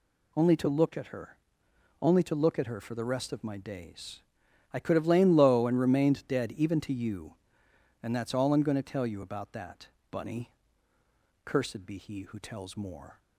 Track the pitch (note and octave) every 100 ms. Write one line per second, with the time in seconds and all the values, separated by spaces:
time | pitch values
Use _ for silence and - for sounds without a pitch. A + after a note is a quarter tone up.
0 | _ _ _ D3+ E3+ D#3+ D#3+ C#3+ D#3+ -
1 | - G2+ E2+ _ _ _ _ _ _ _
2 | D3 F3+ E3+ D3+ D#3+ D#3 A#2 G#2+ - A#2
3 | A#2 B2+ - A#2 A2 G2+ G2+ F#2 E2 -
4 | - - _ _ _ _ _ C3 - E3
5 | D#3+ F3 F#3+ D#3+ C3+ B2 A#2+ B2 B2+ C3+
6 | C#3 C3+ - B2+ A#2 A#2 D#3 E3 - B2+
7 | A#2 F#2+ D#2 _ _ _ _ _ _ _
8 | A#2 B2 A2+ B2+ C#3 D3 D3 C#3 C3 C#3
9 | A#2+ G2+ G2 G#2 G2+ A2 F2 - - _
10 | _ F#2+ F#2 A2 A#2+ _ _ _ _ _
11 | _ _ _ _ - C#3+ B2 G#2+ F#2 G2
12 | - G2+ F#2+ G#2 - A2 F#2 - G2 D2+
13 | D#2+ - _